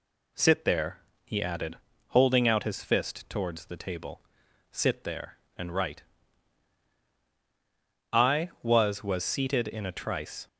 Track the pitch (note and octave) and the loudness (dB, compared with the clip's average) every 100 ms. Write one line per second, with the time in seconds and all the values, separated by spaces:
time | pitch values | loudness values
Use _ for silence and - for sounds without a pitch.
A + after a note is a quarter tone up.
0 | _ _ _ - - D#3 - E2+ D#2 - | _ _ _ 0 2 4 2 0 -2 -8
1 | _ _ _ G#2 F2+ E2+ E2 D#2+ _ _ | _ _ _ -4 -2 -4 -6 -8 _ _
2 | _ C3 C3 B2 A#2+ G#2+ A2 - - G#2+ | _ 4 6 4 4 2 0 -6 0 0
3 | - - - G#2+ F2+ E2 - E2+ - E2+ | 0 -12 -8 -4 -4 -6 -12 -10 -8 -8
4 | D2+ - _ _ _ _ _ - C3 - | -8 -12 _ _ _ _ _ -2 0 0
5 | F#2 D#2 - - _ - F2+ F2 E2+ D2+ | -6 -8 -10 -16 _ -10 -4 -2 -2 -6
6 | _ _ _ _ _ _ _ _ _ _ | _ _ _ _ _ _ _ _ _ _
7 | _ _ _ _ _ _ _ _ _ _ | _ _ _ _ _ _ _ _ _ _
8 | _ A#2 B2+ D3 F3 _ A#2 A#2 G#2 G2+ | _ 2 4 2 -4 _ 4 4 4 0
9 | G2+ F#2 - - C3+ C3 A#2 A2 G2 - | -2 -2 -2 -4 0 0 -2 -4 -6 -6
10 | A#2 F2 D#2 - - | -4 -4 -6 -12 -16